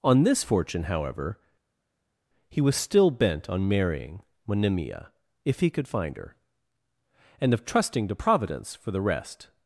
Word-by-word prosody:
On 130 +2 +7
this 265 - +4
fortune, 85 -2 -1
however, 80 -7 -5 1.1
he - - -1
was 140 -1 +4
still 195 -5 +5
bent 80 - 0
on 95 +2 -1
marrying 90 -3 -1 0.2
Monimia, 100 - -2 0.3
if 135 -1 -1
he 175 -2 +4
could 150 -4 -4
find 80 - -4
her; - - -15 1.0
and 125 -2 +4
of - - -4
trusting 145 - +1
to - - -5
Providence - - 0
for - - -10
the 95 0 -2
rest. 105 -1 -4
100 Hz, 150 wpm, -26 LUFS, 90-135 Hz, 1.1 s, On